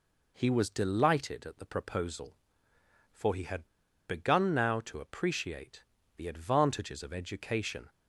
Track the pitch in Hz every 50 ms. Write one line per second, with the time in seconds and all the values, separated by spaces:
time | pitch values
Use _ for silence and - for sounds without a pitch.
0 | _ _ _ _ _ _ _ - - 123 127 120 107 - _ - 104 95 98 107
1 | 139 156 165 139 - - 67 - - - - _ 101 _ - - - - - 95
2 | 87 87 85 - 80 - - _ _ _ _ _ _ _ _ _ _ _ _ _
3 | _ _ _ - - 110 95 92 85 - 95 87 - _ _ _ _ _ _ _
4 | _ - 92 80 - - 143 180 190 196 165 131 117 117 113 113 117 - - 76
5 | 69 _ - - - 143 139 - - - 78 67 67 - - - _ _ _ _
6 | _ _ _ - 82 85 78 78 80 92 127 147 151 143 - - 92 - 76 73
7 | - 69 85 92 90 - 101 - - - 117 113 104 - - 73 60 - _ _
8 | _